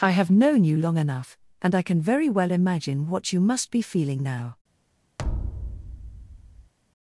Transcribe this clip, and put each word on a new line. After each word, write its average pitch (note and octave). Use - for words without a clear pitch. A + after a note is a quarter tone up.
I F#3+
have F3+
known B3
you D#3
long E3
enough, C#3
and F3+
I F#3
can E3+
very C4+
well F#3
imagine D#3+
what F#3+
you F3+
must A#3
be A#3
feeling C#3
now. A#2+